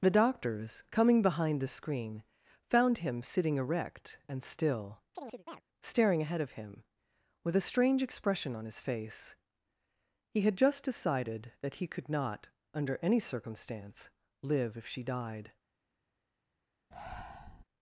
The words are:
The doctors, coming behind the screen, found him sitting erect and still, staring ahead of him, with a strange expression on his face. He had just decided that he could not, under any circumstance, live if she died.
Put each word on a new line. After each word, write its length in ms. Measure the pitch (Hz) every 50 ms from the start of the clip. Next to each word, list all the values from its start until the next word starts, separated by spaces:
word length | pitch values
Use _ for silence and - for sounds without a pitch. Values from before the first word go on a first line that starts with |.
The 80 | - 185
doctors, 720 | 180 208 226 254 262 - - 123 110 104 110 117 - - - _
coming 320 | - 220 226 240 240 233
behind 400 | 202 190 143 160 165 156 151 139
the 60 | 131
screen, 560 | 131 - - - 160 147 127 113 110 107 110 - _ _ _ _ _ - _ _ _
found 280 | - 240 247 254 240 -
him 220 | 170 147 120 120
sitting 360 | 123 - - 190 165 160 147
erect 600 | 135 131 127 165 175 117 - _ - _ - - - _
and 160 | - 139 131 -
still, 600 | - - - 160 151 131 110 101 101 107 - _ _ _ - 294 226 - 220 175 - 285 - _ _ _ _
staring 420 | - - - 240 226 208 180 156 156
ahead 180 | 147 175 160
of 120 | 151 135 -
him, 300 | - 107 104 101 110 - _ _ _ _ _ _ _ _ _ _ _ _
with 120 | 170 165
a 60 | 190
strange 400 | - - - 254 247 262 269 262
expression 540 | 269 247 - - - 202 190 - - 147 120
on 100 | 110 110
his 140 | 113 107 -
face. 560 | - - 123 113 110 110 - - - - - _ _ _ _ _ _ _ _ _ _ _ _ _ _ _ _ _ _ _ _
He 80 | 220
had 160 | 190 214 190
just 260 | - 262 277 277 - -
decided 680 | 269 240 - - 175 143 127 123 113 110 110 110 117 _ _
that 140 | - 139 -
he 100 | - 185
could 240 | 160 - - 131 -
not, 400 | 147 147 135 117 104 - - - _ _ _ _ -
under 240 | 156 147 131 131 - -
any 160 | 180 233 240
circumstance, 920 | - - - 117 - 123 110 - - - 117 107 101 101 - - - - _ _ _ _ _ _
live 340 | - 135 151 139 123 113 107
if 120 | 117 -
she 160 | - - 131 120
died. 500 | 123 127 123 120 113 110 110 107 - _ _ _ _ _ _ _ _ _ _ _ _ _ _ _ _ _ _ _ _ _ _ _ _ _ _ _ _ - - - - - - - - - - - - - - - _ _ _